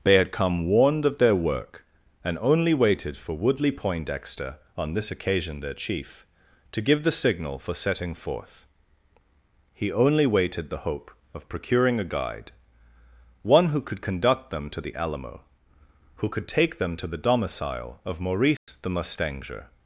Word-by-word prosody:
They 100 -1 +8
had 95 -1 +5
come 90 -4 0
warned 145 +10 +5
of 145 -1 +2
their 120 -5 +6
work, 85 -3 -3 0.4
and 85 -1 -2
only 160 +6 +4
waited 100 - +2
for 80 +1 -8
Woodley 140 - +2
Poindexter 90 - -4 0.2
on 75 +1 -4
this 105 +4 -1
occasion 85 -6 -2
their - - -7
chief - - -7 0.5
to - - -3
give 150 +6 +3
the 165 - +3
signal 85 - +1
for - - -6
setting 90 -1 0
forth. - - -10 1.1
He 100 -1 -3
only 145 +5 +5
waited 90 - +1
the - - -7
hope - - -6 0.2
of - - -14
procuring 125 -1 +2
a 100 - -2
guide; 85 - -6 0.9
one 150 - +7
who 150 -3 0
could 105 -5 -9
conduct 125 +8 +1
them 75 -2 -7
to - - -7
the - - -9
Alamo 75 -5 -6 0.7
who - - -3
could - - -6
take 160 +1 +2
them 85 -3 -2
to 90 - -7
the 85 -1 -6
domicile 90 - -1
of 90 -3 -6
Maurice 105 +12 +1
the - - -8
mustanger. 85 -7 -3
95 Hz, 160 wpm, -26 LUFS, 85-130 Hz, 1.1 s, They